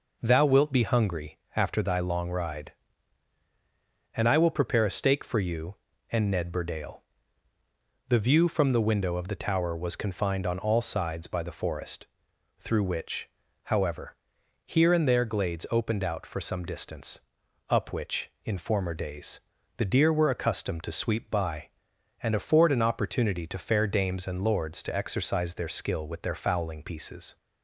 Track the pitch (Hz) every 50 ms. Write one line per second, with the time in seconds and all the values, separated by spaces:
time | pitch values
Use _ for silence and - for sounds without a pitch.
0 | _ _ _ _ - 110 123 135 151 143 131 139 147 151 135 131 113 - 127 120
1 | 113 98 87 78 78 80 - _ _ _ _ 110 101 - - 110 95 95 90 90
2 | 90 90 87 87 87 87 87 90 85 80 76 78 76 - _ _ _ _ _ _
3 | _ _ _ _ _ _ _ _ _ _ _ _ _ _ _ _ _ _ _ _
4 | _ _ _ - 113 117 131 156 165 165 - - 127 - - 117 110 98 - -
5 | - 135 139 139 - - - 110 95 87 85 80 80 87 98 _ _ _ _ _
6 | _ _ - 113 107 101 98 90 87 87 87 90 85 82 82 78 73 - - -
7 | _ _ _ _ _ _ _ _ _ _ _ _ _ _ _ _ _ _ _ _
8 | _ _ 123 113 101 123 143 160 170 165 - - 147 135 123 117 110 107 110 104
9 | 92 90 87 87 87 90 104 - - - 98 92 87 87 85 82 87 87 - -
10 | - 101 - - 107 98 98 95 92 90 90 92 - 107 110 120 113 - - 101
11 | 87 82 82 85 80 - - 87 82 87 - - - 87 78 73 - - - -
12 | - _ _ _ _ _ _ _ _ _ _ _ - - 117 107 101 92 87 82
13 | - - - - - _ _ _ _ _ _ _ _ - 117 104 95 87 82 -
14 | 71 - - _ _ _ _ _ _ _ _ _ _ - - 165 165 170 175 170
15 | 156 135 123 123 123 110 110 104 95 90 85 82 - - 117 117 113 - 110 101
16 | 95 85 82 80 - - - 98 - - 98 92 87 85 82 - - - 80 73
17 | - - - - _ _ _ _ _ _ _ _ _ - 131 110 - - - 101
18 | 73 - - - - - _ _ _ 117 101 90 - - 110 101 92 87 82 82
19 | 85 76 73 73 - - - - _ _ _ _ _ _ _ - 113 95 110 131
20 | 151 160 160 151 156 147 123 - - 113 101 - - - 87 82 - - - -
21 | - - 110 113 - _ - 104 95 85 78 78 - _ _ _ _ _ _ _
22 | _ _ _ _ - 113 107 101 - - 156 156 165 160 139 120 113 117 113 -
23 | 101 - - - 117 104 92 87 82 - - 95 - - 110 107 107 104 95 101
24 | 95 92 92 92 - 95 92 90 98 110 107 90 80 78 78 - - - - 98
25 | 101 - - 107 - - - 90 87 85 - - 85 80 - - - - 92 80
26 | 78 78 85 - - 92 85 - - 104 92 87 82 82 80 76 73 - 85 78
27 | - - - 69 - - - _ _ _ _ _